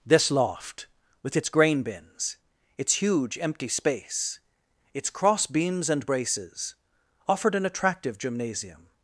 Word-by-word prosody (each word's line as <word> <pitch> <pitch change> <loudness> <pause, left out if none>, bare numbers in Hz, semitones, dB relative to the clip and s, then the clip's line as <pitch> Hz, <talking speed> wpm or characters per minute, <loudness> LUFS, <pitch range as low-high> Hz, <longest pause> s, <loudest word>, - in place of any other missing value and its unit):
This 160 -1 +6
loft, 130 -4 -1 0.3
with 135 +4 -3
its 160 - +1
grain 155 -3 +5
bins, 110 -7 -6 0.4
its - - +3
huge 185 - +1
empty 155 -5 -4
space, - - -1 0.6
its 140 - -2
cross 205 +2 +4
beams 170 +1 0
and 145 -3 -1
braces, 130 -3 -2 0.5
offered 195 +2 +3
an 195 -1 +1
attractive 180 - -1
gymnasium. 110 - -6
150 Hz, 125 wpm, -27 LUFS, 120-180 Hz, 0.6 s, This